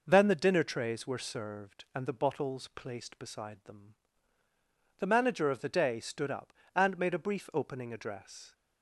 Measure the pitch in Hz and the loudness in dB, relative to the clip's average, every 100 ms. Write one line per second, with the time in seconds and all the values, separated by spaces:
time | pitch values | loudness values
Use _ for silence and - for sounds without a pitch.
0 | - 190 202 170 190 180 151 151 120 113 | 8 8 8 4 4 4 2 -2 -2 -4
1 | - 123 - 123 107 104 101 - - 135 | -4 -6 -6 -8 -6 -8 -12 -20 -10 -6
2 | 131 123 143 - 139 131 - - 135 120 | -6 0 0 0 -6 -6 -12 -14 -10 -10
3 | - - 120 - 107 104 - 104 104 107 | -12 -14 -14 -10 -12 -12 -18 -20 -20 _
4 | _ _ _ _ _ _ _ _ _ _ | _ _ _ _ _ _ _ _ _ _
5 | 190 226 254 - 147 127 143 185 143 117 | 4 4 4 2 0 0 -2 2 2 0
6 | - - 143 110 - _ _ 180 196 175 | -8 -6 -4 -4 -10 _ _ 2 2 2
7 | 180 170 202 202 - 156 123 131 120 113 | -2 0 -2 -4 -2 -2 -2 -6 -8 -8
8 | 117 98 - - - _ _ _ | -8 -10 -14 -20 -20 _ _ _